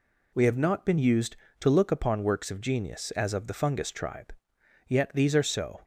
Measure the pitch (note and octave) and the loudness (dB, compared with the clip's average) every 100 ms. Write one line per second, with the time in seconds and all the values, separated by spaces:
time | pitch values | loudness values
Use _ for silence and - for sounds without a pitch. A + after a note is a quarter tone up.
0 | _ _ _ B2+ A#2+ A#2+ D#3 G3+ - E3+ | _ _ _ 2 2 2 0 0 0 2
1 | B2+ A2+ A2+ - _ _ C3+ D3+ G3 D3+ | 4 4 0 -8 _ _ 4 4 4 0
2 | B2+ G#2+ G#2 G2+ - F#2+ A#2+ B2+ F2+ A1+ | 0 0 0 -2 -4 -8 -4 -4 -4 -8
3 | - - G#2 G2+ A2 - D3 B2+ - - | -8 -4 -2 -4 -6 -4 -2 -2 -6 -6
4 | C#2 - - - _ _ _ _ _ B2+ | -8 -10 -16 -20 _ _ _ _ _ -2
5 | C#3 C#3 C#3+ D3 C#3 - C#2+ - | 0 0 2 2 0 -4 -6 -10